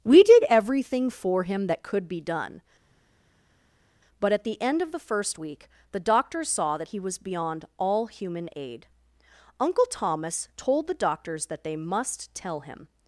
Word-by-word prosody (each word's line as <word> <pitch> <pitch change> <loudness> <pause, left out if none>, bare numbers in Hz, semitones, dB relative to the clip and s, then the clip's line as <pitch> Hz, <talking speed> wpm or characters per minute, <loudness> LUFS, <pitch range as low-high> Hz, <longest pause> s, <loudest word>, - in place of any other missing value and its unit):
We 300 - +12
did 465 +2 +10
everything 255 +2 +2
for 185 -5 -1
him 195 +1 -3
that 165 - -2
could 200 -3 -3
be 175 -1 -7
done, 165 0 -6 1.6
but 205 0 +2
at 205 - 0
the 220 -2 -6
end 280 +8 +1
of 350 -2 -4
the 345 - -7
first 205 - -3
week 155 -3 -13 0.2
the 200 - -5
doctors 265 - +1
saw 150 0 0
that 165 - -9
he 210 - -9
was 190 -1 -6
beyond 165 -4 -6
all 205 +4 0
human 175 -6 -9
aid. 130 -6 -12 0.7
Uncle - - +3
Thomas 165 - -3
told 290 +5 -1
the 365 - -3
doctors 160 - -3
that 160 0 -11
they 155 0 -5
must 190 - -5
tell - - -7
him. - - -18
195 Hz, 170 wpm, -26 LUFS, 165-255 Hz, 1.6 s, We